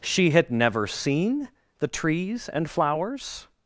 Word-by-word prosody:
She 180 -3 +3
had 165 -4 +5
never 115 -3 +2
seen 200 - -1 0.3
the 150 - +1
trees 180 +11 -2
and 150 +1 -3
flowers. 170 - -2
165 Hz, 130 wpm, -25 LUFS, 145-190 Hz, 0.3 s, had